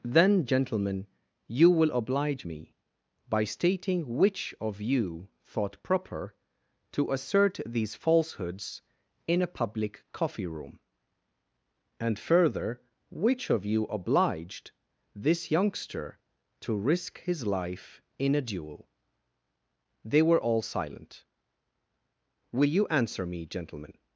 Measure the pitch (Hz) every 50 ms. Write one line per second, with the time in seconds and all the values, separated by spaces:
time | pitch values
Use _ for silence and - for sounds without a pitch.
0 | - 120 120 160 180 202 208 190 143 - 131 131 135 - 123 104 101 98 98 95
1 | 95 _ _ _ _ _ _ _ _ - 110 131 165 180 180 160 160 156 - 123
2 | 110 117 131 139 147 151 143 120 - 87 80 78 - - _ _ _ _ _ _
3 | _ _ _ _ _ - 110 110 110 107 - _ - 180 196 180 - - 185 175
4 | 156 123 117 135 180 208 - - - - - _ 110 110 101 101 104 117 135 131
5 | 107 87 82 82 92 - _ _ _ _ - 120 104 98 - _ - - 185 185
6 | 185 - 90 78 87 104 _ _ _ _ _ _ _ _ _ _ _ _ - -
7 | 143 - 135 131 - - - 202 202 196 - - - 117 120 117 110 107 - -
8 | - 165 165 165 160 - - - 95 87 90 101 - - - - _ _ _ _
9 | _ _ _ _ _ - 175 180 180 175 _ - 123 104 - 110 107 104 - -
10 | _ _ - - 170 151 - - 95 85 80 78 71 69 95 - _ _ _ _
11 | _ _ _ _ _ _ _ _ _ _ _ _ _ _ _ _ _ _ _ _
12 | 117 117 110 - - - 165 180 180 147 101 90 85 107 123 - _ _ _ _
13 | _ _ - 151 180 233 262 254 - - 131 104 92 104 107 110 110 - 107 101
14 | 90 113 131 170 190 151 95 80 85 95 - - _ - _ _ _ _ _ _
15 | _ _ _ 104 107 147 170 165 - - 147 170 202 208 - - - - - 85
16 | 76 73 - _ _ _ _ _ _ _ _ _ - - 110 101 98 127 170 180
17 | - - _ - - 180 180 156 127 104 98 92 90 87 92 92 - - - -
18 | _ _ _ - 135 139 139 147 135 113 104 90 78 76 76 - - _ _ _
19 | _ _ _ _ _ _ _ _ _ _ _ _ _ _ _ _ _ _ _ _
20 | _ 117 139 151 160 165 170 - - 120 113 113 107 - - 98 80 76 71 -
21 | - _ - - _ _ _ _ _ _ _ _ _ _ _ _ _ _ _ _
22 | _ _ _ _ _ _ _ _ _ _ - 123 143 143 151 190 214 - 165 143
23 | 120 110 - - 92 87 90 85 82 80 - 92 85 - - 73 73 - - _
24 | _ _ _